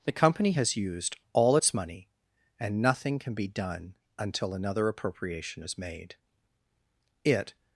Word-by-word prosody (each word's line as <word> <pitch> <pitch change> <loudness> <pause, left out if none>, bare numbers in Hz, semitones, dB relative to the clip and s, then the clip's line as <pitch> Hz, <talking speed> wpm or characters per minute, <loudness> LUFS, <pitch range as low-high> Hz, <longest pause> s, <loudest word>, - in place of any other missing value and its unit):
The - - -1
company 190 +6 +4
has 125 - +2
used 90 -3 -3
all 120 +5 +7
its 155 - +7
money 95 +2 -7 0.5
and 105 +2 -2
nothing 140 +2 +2
can 130 -3 -7
be 105 -2 -3
done 95 -2 -7 0.2
until 100 -2 -3
another 100 +3 -1
appropriation 90 -5 -6
is - - -7
made. 85 -3 -11 1.1
It - - +2
100 Hz, 140 wpm, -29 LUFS, 90-125 Hz, 1.1 s, all